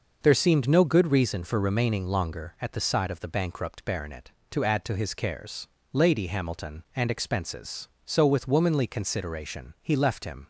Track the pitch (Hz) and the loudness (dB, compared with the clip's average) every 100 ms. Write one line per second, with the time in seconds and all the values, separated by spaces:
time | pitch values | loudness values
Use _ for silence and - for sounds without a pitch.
0 | _ _ 151 139 175 156 123 165 160 165 | _ _ 4 6 4 4 4 4 6 4
1 | 175 135 123 95 85 113 98 104 120 104 | 6 4 2 -2 -2 0 2 2 2 0
2 | 90 95 85 80 80 _ 120 107 - 117 | 0 0 0 -4 -10 _ -6 -4 -2 -2
3 | 92 85 85 98 90 - 87 - - 87 | -2 -6 -6 -4 -4 -4 -8 -6 -6 -4
4 | 76 64 - _ _ 147 107 107 - 98 | -6 -12 -16 _ _ -2 0 0 -2 -4
5 | 107 - 113 - - - - _ _ 131 | -4 -4 -6 -6 -12 -14 -16 _ _ 2
6 | 175 123 90 98 85 85 80 76 - - | 2 2 -2 -4 -4 -6 -8 -12 -10 -4
7 | 120 113 - 104 82 60 - - - _ | -2 -2 -4 -4 -4 -12 -12 -14 -14 _
8 | - - 151 139 - 143 175 151 120 - | -4 4 4 4 2 2 4 2 0 -2
9 | - 110 85 80 76 - 62 - - 139 | -4 -4 -4 -6 -8 -10 -12 -12 -2 0
10 | 139 - - 69 | 0 -2 -10 -10